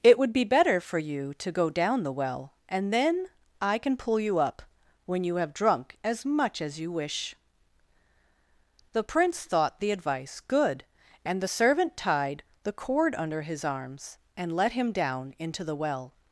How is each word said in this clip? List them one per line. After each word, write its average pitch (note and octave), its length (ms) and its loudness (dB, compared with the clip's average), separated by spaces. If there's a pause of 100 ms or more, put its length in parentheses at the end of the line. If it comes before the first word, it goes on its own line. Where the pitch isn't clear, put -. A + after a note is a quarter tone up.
It A#3 140 12
would B3 160 2
be B3+ 100 2
better B3 380 4
for - 180 -4
you C#3+ 360 -4
to - 160 -6
go E3 180 2
down F#3+ 340 0
the C#3+ 80 -4
well, C3 420 -6 (140)
and F#3+ 240 -2
then E4 360 2 (340)
I G3+ 160 0
can C4 200 0
pull A3 220 0
you G#3 200 2
up C#3 240 0 (420)
when F3+ 180 -2
you F3 120 -2
have E3 180 -4
drunk F#3 500 0
as A3+ 220 -4
much C#4+ 360 0
as D3+ 180 -6
you E3 120 -6
wish." D3+ 440 -6 (1600)
The A3 100 0
prince E4+ 420 0
thought D#3 380 0
the G#3 100 0
advice C#3 480 -4
good, A#3+ 460 0 (400)
and F#3 160 -2
the F#3 80 -2
servant C#4+ 500 2
tied C#3+ 460 0 (180)
the G#3 100 -4
cord D4 440 0
under D#3 260 -4
his D3+ 220 -6
arms, C3+ 540 -6 (180)
and E3+ 200 -4
let A3 180 2
him A#3+ 180 0
down C3+ 480 -2
into E3 240 -6
the D#3 100 -4
well. C#3+ 400 -4 (180)